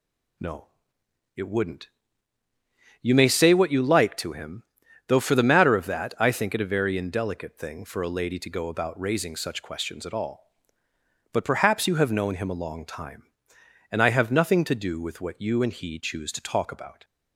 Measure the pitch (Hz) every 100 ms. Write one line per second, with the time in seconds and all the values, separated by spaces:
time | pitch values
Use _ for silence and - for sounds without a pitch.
0 | _ _ _ _ 87 73 _ _ _ _
1 | _ _ _ - 95 110 90 73 - _
2 | _ _ _ _ _ _ _ _ _ _
3 | 117 131 131 - 160 180 180 139 127 160
4 | 107 - 87 76 78 95 _ _ _ _
5 | - 131 - 131 120 165 165 104 92 82
6 | 90 - 117 120 101 110 98 98 98 92
7 | 90 113 113 90 78 _ 80 78 - 98
8 | 87 90 87 90 - 90 85 82 82 87
9 | 92 110 90 80 87 - - 76 - -
10 | 85 110 80 69 _ _ _ _ _ _
11 | _ _ _ 120 - 135 202 214 - 160
12 | 139 107 101 92 98 87 85 80 78 -
13 | 76 69 _ _ _ _ _ _ _ 107
14 | 117 123 113 135 170 185 156 123 98 82
15 | 82 - 87 - 104 117 123 - 87 80
16 | - 82 76 - - 107 87 - 69 -
17 | _ _ _